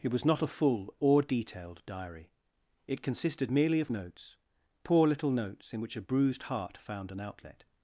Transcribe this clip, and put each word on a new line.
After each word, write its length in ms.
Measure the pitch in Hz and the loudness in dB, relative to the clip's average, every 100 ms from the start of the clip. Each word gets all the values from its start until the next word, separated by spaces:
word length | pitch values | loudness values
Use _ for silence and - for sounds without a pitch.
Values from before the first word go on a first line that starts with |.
It 100 | 120 | 0
was 140 | 117 | 0
not 160 | 139 151 | 2 2
a 60 | 151 | -2
full 480 | - 147 113 98 _ | 2 2 2 -4 _
or 220 | 139 143 | 4 4
detailed 600 | 143 123 110 95 87 87 - | 4 -2 -2 -10 -12 -14 -10
diary. 440 | 95 90 82 85 _ _ _ _ _ - | -8 -8 -12 -18 _ _ _ _ _ -8
It 140 | 131 | -4
consisted 500 | - 120 165 - 123 | -4 -2 -4 -2 0
merely 300 | 135 160 160 | 2 4 2
of 120 | 151 | 0
notes, 480 | 110 90 - - _ _ _ _ _ | -4 -6 -14 -20 _ _ _ _ _
poor 240 | - 170 156 | 2 6 6
little 240 | 147 147 | 4 0
notes 420 | 127 104 - - | 0 -2 -8 -10
in 80 | 110 | -8
which 160 | 113 - | -6 -8
a 40 | |
bruised 420 | 92 131 139 123 | 0 2 2 0
heart 340 | - 123 92 - | -4 -4 -6 -10
found 340 | - 101 95 | -10 -8 -8
an 80 | 95 | -8
outlet. 460 | 101 - 76 - _ _ | -8 -10 -18 -20 _ _